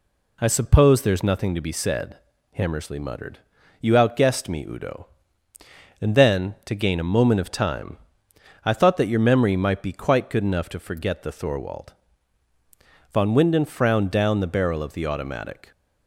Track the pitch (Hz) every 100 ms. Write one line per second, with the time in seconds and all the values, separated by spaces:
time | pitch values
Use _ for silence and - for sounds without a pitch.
0 | _ _ _ _ 113 - 117 - 143 131
1 | 107 95 104 92 101 85 80 - 98 62
2 | 50 - _ _ _ - 90 78 - 71
3 | 71 57 58 - _ _ _ _ 113 120
4 | 117 - 131 123 - 80 55 60 50 50
5 | - _ _ _ _ _ - - - _
6 | 107 107 131 95 92 104 - 101 104 85
7 | 85 107 123 104 85 - 92 64 - -
8 | _ _ _ _ _ _ 110 113 180 185
9 | 107 113 113 131 113 92 98 95 98 -
10 | - 131 - 117 101 90 82 87 - 82
11 | 95 85 - - 85 71 50 50 - _
12 | _ _ _ _ _ _ _ _ _ _
13 | _ 107 101 117 165 160 151 - 120 110
14 | 95 104 104 104 90 98 90 80 76 -
15 | 78 73 67 64 52 - - _ _ _